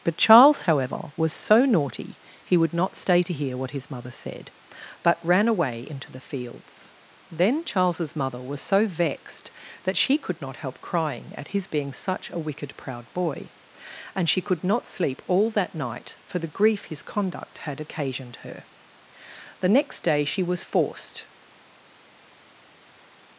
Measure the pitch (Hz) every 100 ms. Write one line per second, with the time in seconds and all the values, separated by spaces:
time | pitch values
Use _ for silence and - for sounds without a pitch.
0 | - 160 - 226 277 294 - 147 127 -
1 | 147 - 160 - - 214 277 190 139 -
2 | - - - - - 175 165 170 185 -
3 | - 180 180 143 139 127 131 139 - 127
4 | 127 - 131 - - - - - - -
5 | 170 - 165 185 220 208 139 117 - 139
6 | - 131 - 131 120 123 - - - -
7 | - - - 156 190 294 339 190 180 170
8 | 156 156 135 127 127 143 - 196 214 165
9 | 165 120 - - - - - - - 190
10 | - 294 - 160 135 131 139 - - 175
11 | 156 120 123 - 147 202 180 151 139 135
12 | - - - 170 156 - 139 - - 123
13 | 117 - 175 - - - - - - -
14 | - 196 170 - - 175 185 226 - -
15 | 160 131 - 185 220 214 175 165 127 113
16 | - - - 175 156 - 214 214 - 151
17 | - 214 190 - - - - 139 151 -
18 | 139 131 127 131 127 - - - - -
19 | - - - - - - 185 233 - -
20 | 170 147 147 - 175 180 - 196 147 -
21 | - - - - - - - - - -
22 | - - - - - - - - - -
23 | - - -